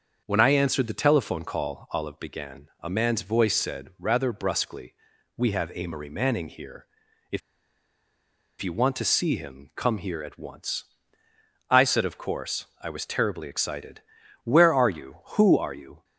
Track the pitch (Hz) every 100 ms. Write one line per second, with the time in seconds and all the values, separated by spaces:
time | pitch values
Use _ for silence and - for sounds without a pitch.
0 | _ _ - 104 123 143 139 - 113 104
1 | 147 151 - 82 82 82 73 71 - 80
2 | 78 73 80 78 71 69 73 _ 82 98
3 | 120 113 90 117 110 - - 69 69 -
4 | 95 120 127 107 95 85 - 69 62 _
5 | _ _ _ - 120 98 85 90 87 80
6 | 73 78 131 107 80 - 67 62 _ _
7 | _ _ _ 98 _ _ _ _ _ _
8 | _ _ _ _ _ - 95 87 131 135
9 | 110 - 170 104 73 67 71 - 123 107
10 | 90 82 76 - 76 69 - - - _
11 | _ _ _ _ _ _ _ 127 135 117
12 | 92 - - 80 65 - - _ 82 76
13 | - - 110 87 76 - - 73 71 -
14 | _ _ - - - 143 170 139 123 80
15 | 67 69 - - 208 151 78 71 67 76
16 | _